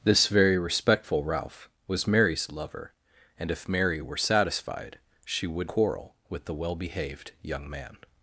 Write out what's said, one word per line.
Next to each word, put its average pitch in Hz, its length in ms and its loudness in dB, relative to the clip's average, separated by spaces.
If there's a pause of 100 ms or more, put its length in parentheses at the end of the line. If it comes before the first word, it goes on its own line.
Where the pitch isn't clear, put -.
This 104 240 6
very 95 300 6
respectful 87 640 2
Ralph - 460 -6 (180)
was 92 200 -2
Mary's 104 440 2
lover, 76 420 -10 (440)
and 82 140 -4
if - 180 -4
Mary 90 320 0
were 80 160 -8
satisfied, - 800 0 (280)
she - 200 -6
would 85 240 -4
quarrel - 480 0 (140)
with 85 160 -8
the 87 80 -6
well 82 240 -4
behaved 80 640 -8
young 71 280 -8
man. 73 300 -12 (240)